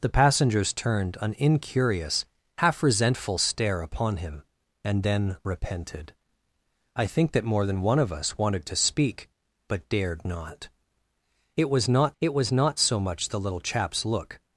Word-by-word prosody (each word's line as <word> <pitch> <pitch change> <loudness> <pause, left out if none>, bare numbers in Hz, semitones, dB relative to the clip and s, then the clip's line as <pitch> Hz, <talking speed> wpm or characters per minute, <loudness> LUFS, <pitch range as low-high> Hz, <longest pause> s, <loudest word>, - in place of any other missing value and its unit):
The 130 - 0
passengers 130 -5 +4
turned 100 -6 -2
an 105 0 -3
incurious, 130 - +1 0.3
half 170 -1 +2
resentful 120 -6 +2
stare 100 -1 +1
upon 105 +6 -3
him, 75 -4 -10 0.4
and 100 -1 -1
then 100 -2 0
repented. 85 -3 -8 0.8
I - - 0
think 160 -1 +1
that 130 -6 +1
more 105 -3 0
than 95 -1 -2
one 115 +10 +3
of 140 - +1
us 75 -2 -3
wanted 105 -3 -1
to 100 -3 -8
speak, 135 - +2 0.4
but - - -5
dared 90 -6 -2
not. 85 -2 -9 0.9
It 160 -2 +2
was 130 -6 +2
not 140 +4 +3
it 165 -1 0
was 135 -4 +1
not 145 +3 +2
so 120 -4 +5
much 95 -1 -3
the 105 - -4
little 95 -3 -5
chap's - - -2
look. - - -4
105 Hz, 160 wpm, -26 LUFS, 95-130 Hz, 0.9 s, so